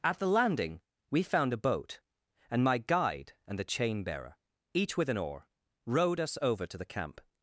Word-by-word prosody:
At 175 Hz, -, +3 dB
the 195 Hz, -, 0 dB
landing 185 Hz, -, +3 dB, 0.3 s
we 155 Hz, -, +4 dB
found 140 Hz, -8 st, +2 dB
a 115 Hz, -, -3 dB
boat, -, -, -1 dB, 0.5 s
and 120 Hz, +1 st, +2 dB
my 130 Hz, -1 st, +5 dB
guide 75 Hz, -, 0 dB
and 100 Hz, 0 st, -7 dB
the 100 Hz, -, -2 dB
chain 110 Hz, -5 st, -1 dB
bearer, 85 Hz, -4 st, -7 dB, 0.4 s
each 185 Hz, +2 st, +1 dB
with 165 Hz, -5 st, +2 dB
an 125 Hz, -, +1 dB
oar, 70 Hz, -7 st, -6 dB, 0.4 s
rowed 170 Hz, +7 st, +3 dB
us 160 Hz, -, -2 dB
over 110 Hz, -7 st, +1 dB
to -, -, -11 dB
the -, -, -8 dB
camp. -, -, -7 dB
125 Hz, 195 wpm, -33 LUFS, -, 0.5 s, my